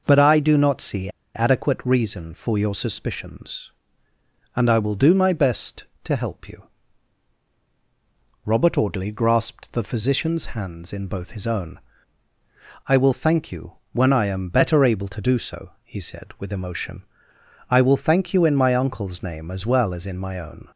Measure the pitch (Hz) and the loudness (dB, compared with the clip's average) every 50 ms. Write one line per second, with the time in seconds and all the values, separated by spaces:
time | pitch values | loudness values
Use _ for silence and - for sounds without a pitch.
0 | _ - 143 139 143 147 156 156 143 151 151 147 143 143 135 - - - - 98 | _ 4 4 6 6 6 4 4 4 4 4 4 4 2 2 0 -2 -2 -2 -4
1 | 92 95 - _ _ _ _ - 117 123 131 - - 147 120 - - 123 131 127 | -6 -8 -10 _ _ _ _ -2 2 2 2 2 2 -2 -2 -2 0 0 2 2
2 | 117 104 - 95 82 82 85 - - 120 110 104 104 104 101 - - 117 - - | 2 -2 -4 -8 -8 -12 -14 -8 -4 -2 0 0 0 0 -2 -2 -2 -2 -4 -2
3 | - 123 107 - - 85 82 80 - - - - - - _ _ _ _ _ _ | -4 -6 -6 -6 -12 -12 -16 -14 -12 -10 -10 -10 -12 -14 _ _ _ _ _ _
4 | _ _ _ _ _ _ _ _ _ _ _ 123 117 117 113 113 104 107 104 98 | _ _ _ _ _ _ _ _ _ _ _ 0 2 4 4 2 2 0 0 4
5 | 131 151 190 196 185 190 180 - 151 127 117 - - - _ - - _ _ _ | 4 4 6 6 2 2 2 2 2 0 2 -2 -4 -6 _ -12 -20 _ _ _
6 | _ - 147 113 123 101 - _ - - - - - _ _ _ _ _ _ _ | _ -4 -4 -2 -2 -6 -8 _ -16 -18 -18 -18 -18 _ _ _ _ _ _ _
7 | _ _ _ _ _ _ _ _ _ _ _ _ _ _ _ _ _ _ _ _ | _ _ _ _ _ _ _ _ _ _ _ _ _ _ _ _ _ _ _ _
8 | _ _ _ _ _ _ _ _ _ 104 110 113 143 170 - 143 113 101 90 92 | _ _ _ _ _ _ _ _ _ 0 2 4 4 2 2 2 0 0 -2 -4
9 | 92 104 107 - 113 113 117 117 - - - - - _ - 120 110 - - 113 | -6 -6 -2 0 2 2 4 2 2 -2 -6 -8 -20 _ -6 -6 -4 -2 -4 -2
10 | 101 127 139 - - 160 165 160 - - - 113 98 90 85 82 85 - - 98 | 0 0 0 0 0 -2 -2 -2 -2 -4 -4 -6 -6 -6 -8 -10 -10 -8 -6 -6
11 | 98 90 101 92 87 - - 104 - 117 113 101 87 80 76 - _ _ _ _ | -6 -4 -4 -6 -6 -8 -6 -4 -2 -2 -2 -2 -4 -6 -10 -16 _ _ _ _
12 | _ _ _ _ _ _ _ _ _ _ _ _ - - - - _ - 135 131 | _ _ _ _ _ _ _ _ _ _ _ _ -20 -20 -20 -18 _ 0 2 4
13 | 127 135 127 - - 160 170 160 - - 92 80 78 82 - _ _ _ _ 117 | 4 4 2 2 0 2 2 2 0 -4 -10 -10 -10 -14 -16 _ _ _ _ 2
14 | 127 131 139 123 104 101 95 95 92 90 - 127 131 - 160 147 139 123 113 92 | 2 4 4 2 2 0 -2 -2 -4 0 2 2 2 4 4 4 4 4 2 0
15 | 101 98 - 107 98 123 131 120 - - - - - 90 _ _ _ _ - 104 | -4 -8 -8 -4 0 0 0 0 -2 -6 -8 -10 -14 -16 _ _ _ _ -6 -4
16 | 87 - - - - - - _ 98 92 101 92 92 90 87 - - - 90 90 | -4 -4 -4 -6 -16 -18 -12 _ -8 -6 -6 -6 -6 -6 -6 -8 -8 -8 -10 -14
17 | - _ _ _ _ _ _ _ _ _ _ _ - _ 123 127 127 131 135 131 | -16 _ _ _ _ _ _ _ _ _ _ _ -4 _ 2 4 4 4 2 2
18 | - - 165 190 185 - - 185 170 156 147 139 131 127 123 123 131 135 - - | 2 2 2 2 0 0 0 2 2 4 4 2 2 2 2 2 0 -2 -4 -4
19 | 104 92 90 - - 90 82 78 80 85 92 95 107 113 127 131 113 95 90 87 | -6 -6 -6 -6 -6 -8 -8 -8 -8 -8 -6 -6 -2 0 2 2 2 0 -2 -4
20 | 92 98 90 92 95 95 95 90 82 78 78 80 - - _ | -6 -6 -4 -6 -6 -6 -6 -6 -8 -10 -12 -14 -18 -20 _